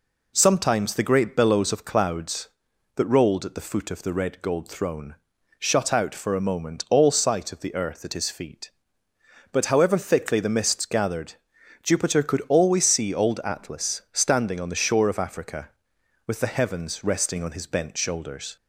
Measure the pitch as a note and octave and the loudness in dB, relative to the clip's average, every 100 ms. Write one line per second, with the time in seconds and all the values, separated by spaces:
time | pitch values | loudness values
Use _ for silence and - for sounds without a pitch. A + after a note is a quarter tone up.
0 | _ _ _ - F#3+ F#3+ - A2 G2+ - | _ _ _ 2 4 4 2 2 0 -2
1 | A2+ C3 A2+ - A2+ G#2 F#2+ G#2+ - A2+ | 2 2 4 4 4 4 2 -4 0 0
2 | F#2 E2+ E2 - - _ _ _ _ - | 0 -2 -6 -10 -10 _ _ _ _ -4
3 | G#2+ C3 A#2 F#2+ F#2+ - - - - F2+ | 2 6 6 2 -4 -10 -6 -6 -4 -8
4 | F#2+ F2+ F#2 - F#2+ E2+ D#2+ - F#2 D#2 | -4 -2 -4 -4 -4 -4 -6 -6 -6 -6
5 | D2 D#2 _ _ _ _ - C#3+ - B2+ | -12 -18 _ _ _ _ 0 0 2 0
6 | F#2 - G#2 F#2+ G2 F2+ D#2+ E2 - B2+ | 0 -4 -4 -2 -2 -4 -6 -12 2 6
7 | D3+ - C3 G#2 - F2+ - F#2 E2+ D#2+ | 6 4 0 -2 -6 -10 -6 -4 -6 -8
8 | F2+ F2 - - D#2+ - - _ _ _ | -10 -6 -6 -8 -14 -14 -20 _ _ _
9 | _ _ _ - _ C3+ - C3+ F3+ F#3+ | _ _ _ -20 _ -2 2 4 4 2
10 | - D3 - A2+ G#2 A2 G2+ - - A2+ | 2 0 2 0 2 0 0 -4 -2 0
11 | G2 E2+ D#2 - _ _ - - - E3 | 0 -4 -10 -18 _ _ -20 -10 0 0
12 | E3 D3+ C#3+ C3+ - D3+ F#3 F#3 - - | 2 0 2 -2 4 4 4 2 2 2
13 | G#2 E2+ A2 A2 F#2+ - - D2+ - - | 0 0 0 0 -6 -8 -10 -8 -6 -6
14 | _ - - C3 A2 F2+ F2 F2 - A2+ | _ -2 2 2 0 -4 -4 -4 2 4
15 | G#2+ G2 F2+ - - D#2 D2+ _ _ _ | 2 0 -4 -8 -10 -12 -12 _ _ _
16 | _ _ - A2+ A#2+ - A#2+ F2+ E2 - | _ _ -8 -4 -2 0 -2 -2 -8 -4
17 | G2 F#2+ - F2+ E2+ F#2 - F2+ D#2 - | -2 0 -2 -4 -6 -8 -4 -4 -4 -6
18 | - E2+ D2+ C#2 - - | -4 -4 -8 -12 -14 -14